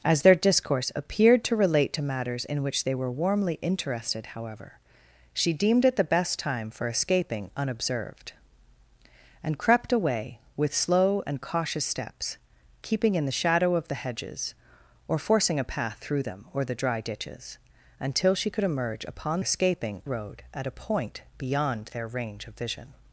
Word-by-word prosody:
As 160 Hz, -3 st, +4 dB
their 190 Hz, 0 st, +11 dB
discourse 165 Hz, -8 st, +3 dB
appeared 225 Hz, +10 st, +6 dB
to 235 Hz, -, +1 dB
relate 165 Hz, -9 st, +3 dB
to 155 Hz, -, -1 dB
matters 125 Hz, -3 st, -3 dB
in 145 Hz, -1 st, -3 dB
which 140 Hz, -1 st, 0 dB
they 130 Hz, -, 0 dB
were 130 Hz, -1 st, -3 dB
warmly 180 Hz, +4 st, 0 dB
interested, 120 Hz, -, -2 dB
however, 115 Hz, -1 st, -11 dB, 0.6 s
she 165 Hz, -, +2 dB
deemed 225 Hz, -, +4 dB
it 255 Hz, -1 st, +6 dB
the 195 Hz, -, +4 dB
best 175 Hz, +1 st, +1 dB
time 120 Hz, -6 st, -3 dB
for 120 Hz, -, -5 dB
escaping 115 Hz, -, 0 dB
unobserved; 125 Hz, -4 st, -4 dB, 1.1 s
and 155 Hz, -2 st, -3 dB
crept 240 Hz, +2 st, +4 dB
away 120 Hz, -, 0 dB, 0.2 s
with 145 Hz, 0 st, 0 dB
slow 190 Hz, +3 st, +4 dB
and 145 Hz, -2 st, -3 dB
cautious 160 Hz, 0 st, -2 dB
steps, -, -, -4 dB, 0.4 s
keeping 220 Hz, -1 st, +1 dB
in 165 Hz, -5 st, 0 dB
the 135 Hz, -, -2 dB
shadow 170 Hz, +4 st, +3 dB
of 165 Hz, -1 st, -1 dB
the 140 Hz, -, -2 dB
hedges, 125 Hz, -4 st, -6 dB, 0.5 s
or 160 Hz, -, 0 dB
forcing 190 Hz, -5 st, +3 dB
a 130 Hz, -, -1 dB
path 110 Hz, -2 st, -4 dB
through 145 Hz, -2 st, -2 dB
them 105 Hz, -4 st, -10 dB
or 140 Hz, 0 st, -1 dB
the 125 Hz, 0 st, -4 dB
dry 120 Hz, -1 st, -1 dB
ditches, 110 Hz, -1 st, -9 dB, 0.4 s
until 140 Hz, +8 st, +3 dB
she 205 Hz, +3 st, 0 dB
could 210 Hz, 0 st, -3 dB
emerge 130 Hz, -, -2 dB
upon 160 Hz, +5 st, -4 dB
escaping 175 Hz, -, 0 dB
road 110 Hz, -, -7 dB
at -, -, -5 dB
a -, -, -6 dB
point -, -, -4 dB, 0.2 s
beyond 135 Hz, -4 st, -1 dB
their 115 Hz, -1 st, -5 dB
range 110 Hz, -3 st, -7 dB
of 115 Hz, -2 st, -17 dB
vision. 120 Hz, -2 st, -7 dB
140 Hz, 165 wpm, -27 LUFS, 120-180 Hz, 1.1 s, their